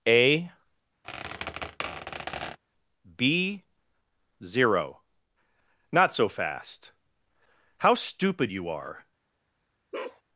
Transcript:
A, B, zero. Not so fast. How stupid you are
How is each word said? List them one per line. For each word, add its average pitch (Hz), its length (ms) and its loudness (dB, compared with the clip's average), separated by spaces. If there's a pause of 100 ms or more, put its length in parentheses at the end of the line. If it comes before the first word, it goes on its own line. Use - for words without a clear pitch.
A, 139 440 6 (2750)
B, 180 480 0 (800)
zero. 90 560 2 (920)
Not 170 220 4
so 110 160 2
fast. - 640 -8 (840)
How 214 160 6
stupid 180 580 -2
you 92 180 -6
are 73 380 -10 (1300)